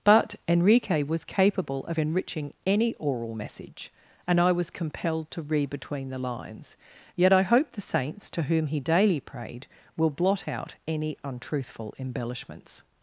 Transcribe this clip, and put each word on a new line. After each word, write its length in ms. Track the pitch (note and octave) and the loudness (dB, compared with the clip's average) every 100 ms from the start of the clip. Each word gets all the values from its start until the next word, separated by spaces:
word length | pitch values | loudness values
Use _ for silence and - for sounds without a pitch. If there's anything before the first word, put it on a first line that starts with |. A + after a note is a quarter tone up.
But 320 | - A3 - - - | 8 6 6 -6 0
Enrique 560 | E3+ F3+ A#3+ - D#3+ | 4 6 4 4 0
was 220 | C#3+ E3 | 0 -4
capable 600 | - - G3 - D#3+ C3+ | -2 2 2 2 -4 -6
of 140 | - E3 | -2 -2
enriching 560 | D3+ E3+ - D#3+ C#3+ - | 0 0 -2 -6 -8 -4
any 300 | - G#3 A3+ | 0 2 0
oral 400 | - D#3 B2 A#2 | 0 -4 -2 -4
message, 560 | A2+ G2+ - - - - _ _ _ - | -6 -8 -10 -14 -14 -18 _ _ _ 0
and 100 | F3 | 2
I 140 | F3 | 4
was 180 | F3 E3+ | 2 -2
compelled 600 | - D#3+ - E3+ D#3+ D#3 | -4 -6 -4 -4 -4 -6
to 100 | - | -10
read 280 | D3 D3+ C#3 | -2 0 0
between 400 | C#3 - C#3+ C3+ | -6 -6 -6 -6
the 120 | C3 | -4
lines; 540 | B2+ A#2+ D#2+ A2+ D3+ - - - - - | -4 -6 -8 -12 -16 -20 -20 -20 -12 2
yet 160 | F#3 | 6
I 100 | F#3+ | 6
hope 280 | F#3 A#3+ D4+ | 6 4 2
the 100 | - | -6
saints, 500 | - D3+ C3 - - | -2 -2 -2 -6 -6
to 120 | - | -4
whom 240 | C#3+ E3 D#3 | 2 2 2
he 120 | D3 | -2
daily 400 | B2+ E3+ G#3 D#3 | 2 4 4 2
prayed, 480 | - C3 A#2 B2 - - _ - | -4 -10 -10 -10 -14 -20 _ 0
will 140 | D#3+ | 0
blot 360 | C#3 F#3 G3 - | 2 0 2 -2
out 300 | A#2 - - - | -6 -8 -10 -6
any 300 | D#3 D#3 - | -2 -4 -4
untruthful 680 | C#3+ B2 - D3 C3 - A2 - | -8 -8 -4 -4 -4 -8 -10 -8
embellishments. 840 | C3 B2 A#2+ B2 - - - - _ _ | -6 -4 -6 -6 -10 -14 -14 -16 _ _